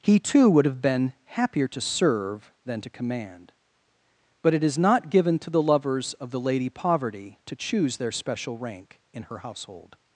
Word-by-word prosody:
He 205 0 +6
too 270 +1 +6
would 150 -6 +6
have 130 -3 -2
been 130 -1 +1
happier 230 - -1
to 135 - -10
serve 105 -1 -1
than 120 -3 -7
to - - -13
command! 110 -8 -9 0.9
But 165 0 +4
it 155 - -1
is 155 -2 +1
not 205 +8 +3
given 175 -4 +4
to 170 - -13
the 165 -1 +2
lovers 145 -3 0
of 130 -3 -13
the 130 - -4
Lady 130 0 -1
Poverty 115 - -3
to - - -11
choose 150 - -2
their 115 -1 -4
special 120 +2 -6
rank 115 -6 -13
in - - -12
her - - -13
household. - - -14
130 Hz, 185 wpm, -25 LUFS, 120-165 Hz, 0.9 s, He